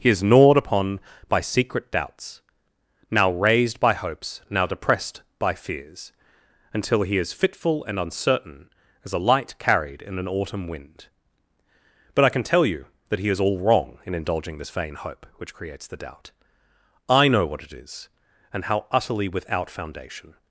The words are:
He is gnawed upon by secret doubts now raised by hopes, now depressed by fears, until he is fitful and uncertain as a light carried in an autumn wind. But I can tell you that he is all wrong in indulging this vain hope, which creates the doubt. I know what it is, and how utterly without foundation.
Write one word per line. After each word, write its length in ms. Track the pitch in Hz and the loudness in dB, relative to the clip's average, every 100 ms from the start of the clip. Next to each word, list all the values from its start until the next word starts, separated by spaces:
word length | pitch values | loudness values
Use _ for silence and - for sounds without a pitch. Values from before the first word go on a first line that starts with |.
He 80 | 120 | 4
is 140 | 98 | 4
gnawed 340 | 98 123 139 143 | 6 8 8 6
upon 420 | - 101 98 98 - - - | 2 -2 -2 -6 -12 -20 -2
by 120 | 95 | -2
secret 500 | - 127 127 123 - | 0 -2 0 -6 -4
doubts 500 | 92 69 _ - - _ _ _ _ _ _ _ | -4 -4 _ -18 -18 _ _ _ _ _ _ _
now 200 | 110 95 | 2 2
raised 480 | 90 104 117 120 - | 4 2 4 2 2
by 140 | 120 | 2
hopes, 480 | 101 90 80 - - _ | 2 -6 -10 -14 -16 _
now 160 | 101 | -2
depressed 560 | 90 95 - 113 - - _ _ | -2 -2 0 0 -2 -14 _ _
by 160 | 98 | -4
fears, 600 | 87 - 76 73 90 - _ _ _ _ _ _ | -4 -8 -10 -12 -20 -20 _ _ _ _ _ _
until 280 | 107 - 107 | -8 -2 0
he 160 | 95 98 | 0 -2
is 160 | 85 | -4
fitful 500 | - - - 170 156 | -2 -4 -2 -4 -2
and 160 | - 98 | -4 -6
uncertain 680 | 85 - - 131 82 71 82 _ _ _ | -6 -4 -2 -2 -4 -20 -20 _ _ _
as 80 | - | -8
a 80 | 92 | -2
light 340 | 98 135 123 - | 2 2 0 -6
carried 420 | - 101 73 71 | 2 2 0 -12
in 160 | 101 92 | -10 -8
an 120 | 92 | -4
autumn 360 | 98 98 101 | -4 -4 -6
wind. 420 | 87 78 71 - - _ _ _ _ _ _ _ _ _ _ | -8 -10 -14 -20 -20 _ _ _ _ _ _ _ _ _ _
But 80 | - | 2
I 60 | 135 | 4
can 120 | 127 | 2
tell 240 | 110 180 | 2 2
you 200 | 135 76 64 _ _ | 2 -2 -10 _ _
that 100 | 101 | -2
he 80 | 104 | 0
is 140 | 95 | 2
all 180 | 98 95 | 0 2
wrong 380 | 98 107 64 62 | 4 4 2 -14
in 100 | - | -8
indulging 440 | 87 82 80 85 76 | -6 -2 -4 -4 -12
this 100 | 71 | -8
vain 260 | 95 80 | -8 -8
hope, 300 | 73 78 - - _ | -8 -12 -12 -20 _
which 160 | - | -16
creates 340 | - 82 73 - | -12 -14 -14 -14
the 100 | 87 | -14
doubt. 340 | 69 - - _ _ _ _ _ _ _ - | -14 -16 -20 _ _ _ _ _ _ _ 2
I 180 | 131 143 | 4 6
know 180 | 113 | 4
what 180 | 80 73 | 0 -4
it 100 | - | -12
is, 340 | 64 64 - - _ _ _ _ | -18 -16 -18 -18 _ _ _ _
and 120 | 101 | -10
how 200 | 92 107 - | -4 -4 0
utterly 340 | 127 - 110 101 | -2 0 -4 -2
without 420 | 90 - 92 87 | -4 -4 -6 -4
foundation. 640 | - 80 76 67 - 78 _ _ | -10 -10 -12 -16 -18 -20 _ _